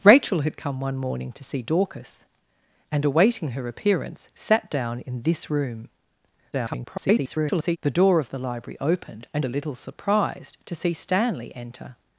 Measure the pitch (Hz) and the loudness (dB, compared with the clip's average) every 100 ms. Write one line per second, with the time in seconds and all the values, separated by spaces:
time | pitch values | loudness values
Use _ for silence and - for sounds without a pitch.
0 | 196 277 - 170 143 - 147 131 135 135 | 10 8 6 0 -2 -2 -6 -4 -4 -2
1 | 131 127 127 - - 135 113 165 196 - | -4 -4 -6 -10 -6 -6 0 0 0 -4
2 | 120 - _ _ _ _ _ _ _ 147 | -14 -20 _ _ _ _ _ _ _ 0
3 | 143 143 214 - 147 123 120 - 202 175 | 2 6 4 4 -4 -4 -6 -2 0 0
4 | 123 - - - - 220 - 139 120 120 | -2 -10 -18 -16 0 0 2 -2 -2 -4
5 | - 123 131 170 - 147 135 113 120 _ | -6 -2 0 0 0 -2 -2 -6 -12 _
6 | _ _ _ _ _ 135 113 131 123 - | _ _ _ _ _ -4 -4 -6 -6 -4
7 | - 226 135 - 151 170 165 170 147 127 | 0 2 0 -2 0 0 0 0 0 4
8 | 190 175 135 131 127 120 - - 143 180 | 4 4 0 -6 -6 -6 -8 -2 0 0
9 | - 110 - 151 131 135 147 123 - - | -2 -14 -6 -2 0 -2 -4 -8 -10 -6
10 | - 214 143 - - - - 170 180 165 | 0 2 0 -4 -16 -18 -10 -2 -2 -2
11 | - 185 240 143 123 127 120 - 127 123 | 0 0 0 -2 -8 -10 -12 -12 -14 -16
12 | _ | _